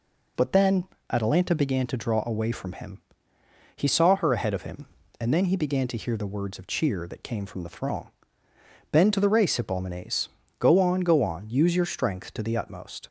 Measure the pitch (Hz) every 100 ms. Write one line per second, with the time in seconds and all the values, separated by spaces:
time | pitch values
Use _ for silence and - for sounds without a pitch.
0 | _ _ _ - 131 190 196 190 180 _
1 | _ 120 113 160 180 156 139 131 127 123
2 | 117 110 120 110 113 104 90 85 90 95
3 | _ _ _ _ _ _ _ - 143 -
4 | 170 190 160 117 113 98 - 90 143 _
5 | _ _ 117 160 185 185 151 139 127 117
6 | - 110 101 101 101 - 92 - 151 95
7 | 87 - - 110 98 95 87 - - 95
8 | - _ _ _ _ _ - - _ 151
9 | 196 202 101 220 131 - 110 92 90 90
10 | 87 - - _ _ _ 120 185 180 185
11 | 175 160 98 82 107 123 175 175 175 -
12 | 113 92 - - 110 113 - 92 - -
13 | -